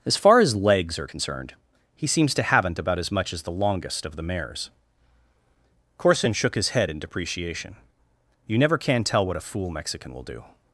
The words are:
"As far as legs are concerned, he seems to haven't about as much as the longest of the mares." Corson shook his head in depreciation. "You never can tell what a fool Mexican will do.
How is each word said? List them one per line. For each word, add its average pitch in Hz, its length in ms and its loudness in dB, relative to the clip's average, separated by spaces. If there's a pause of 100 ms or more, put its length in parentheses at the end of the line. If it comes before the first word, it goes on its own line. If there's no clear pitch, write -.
"As 123 120 0
far 220 220 8
as 151 160 4
legs 95 420 2
are 71 100 -8
concerned, 67 520 -8 (400)
he 156 120 -6
seems 147 280 2
to 135 80 0
haven't 95 360 2
about 87 200 0
as 85 120 -6
much 98 220 -2
as 85 100 -10
the - 80 -8
longest 92 540 -2
of 78 100 -10
the 80 80 -8
mares." 82 460 -8 (1300)
Corson 170 360 2
shook - 220 -2
his 107 140 -2
head 101 220 0
in 78 100 -8
depreciation. 87 800 -8 (680)
"You 110 120 0
never 151 180 4
can 123 260 0
tell 101 220 2
what 90 120 -4
a 80 40 -6
fool 95 300 -6
Mexican 73 420 -8
will 65 120 -14
do. 58 200 -12 (280)